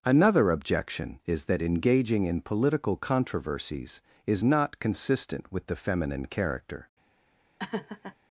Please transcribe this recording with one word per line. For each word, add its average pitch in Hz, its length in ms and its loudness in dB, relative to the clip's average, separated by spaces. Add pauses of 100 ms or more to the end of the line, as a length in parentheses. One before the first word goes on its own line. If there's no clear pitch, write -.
Another 147 460 6
objection 78 760 -2
is 82 180 -2
that 87 160 0
engaging 107 640 2
in 87 160 0
political 110 560 0
controversies 73 1040 -4 (240)
is 104 180 2
not 147 380 2
consistent - 720 -4
with 92 140 -6
the 85 100 -4
feminine 73 500 -4
character. - 640 -6 (1400)